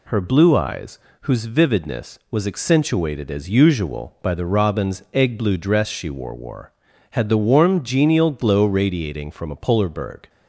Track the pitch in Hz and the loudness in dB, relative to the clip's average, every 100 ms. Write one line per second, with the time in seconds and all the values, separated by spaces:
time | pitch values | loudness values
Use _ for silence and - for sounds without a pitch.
0 | - 110 92 135 170 120 69 50 52 - | -2 -4 2 4 6 4 0 -6 -12 -18
1 | _ _ - 123 113 123 160 104 76 60 | _ _ -2 -2 -2 0 2 0 -2 -10
2 | - - _ 110 98 - - 160 143 104 | -10 -20 _ -4 -4 -6 2 2 2 -2
3 | 80 73 71 73 78 113 160 131 82 57 | -2 -6 -8 -8 -2 4 4 4 -4 -6
4 | 60 _ 95 85 87 104 107 101 98 95 | -12 _ -4 -2 0 2 2 0 -2 -4
5 | _ 131 131 110 107 92 92 107 107 - | _ 0 0 0 -2 0 0 0 0 -6
6 | 82 69 62 60 60 50 - _ _ _ | -8 -8 -10 -10 -12 -14 -16 _ _ _
7 | _ - 107 110 107 139 175 190 120 131 | _ -4 0 2 4 4 4 2 -2 0
8 | 151 160 160 135 113 101 104 95 101 87 | 2 2 0 0 2 4 4 2 0 -2
9 | 78 73 73 - 80 71 - 113 92 76 | -6 -8 -10 -10 -10 -6 0 0 0 -4
10 | 58 - - _ | -10 -12 -20 _